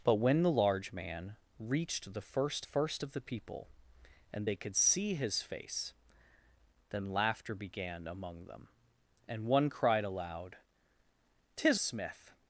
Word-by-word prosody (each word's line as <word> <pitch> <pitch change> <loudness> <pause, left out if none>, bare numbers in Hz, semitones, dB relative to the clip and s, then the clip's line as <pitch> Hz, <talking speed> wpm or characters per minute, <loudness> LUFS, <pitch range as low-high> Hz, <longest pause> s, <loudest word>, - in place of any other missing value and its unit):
But 115 - +6
when 130 +9 +5
the 175 - +6
large 100 -7 +2
man 85 +2 -8 0.3
reached 125 - -2
the 105 - -6
first 135 +8 -2
first 150 +1 -1
of 140 -1 -6
the 140 - -5
people, 120 -4 -9 0.6
and 105 0 -5
they 105 -2 0
could 100 +1 -9
see 195 - +7
his 125 - 0
face, - - -6 1.0
then 100 -2 -5
laughter 110 +2 +1
began 90 -4 -8
among 85 0 -10
them, - - -17 0.6
and 110 -1 -6
one 140 +4 +5
cried 110 -5 +3
aloud, 90 -2 -7 1.0
"'Tis - - +5
Smith!" - - -4
105 Hz, 140 wpm, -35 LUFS, 95-135 Hz, 1.0 s, see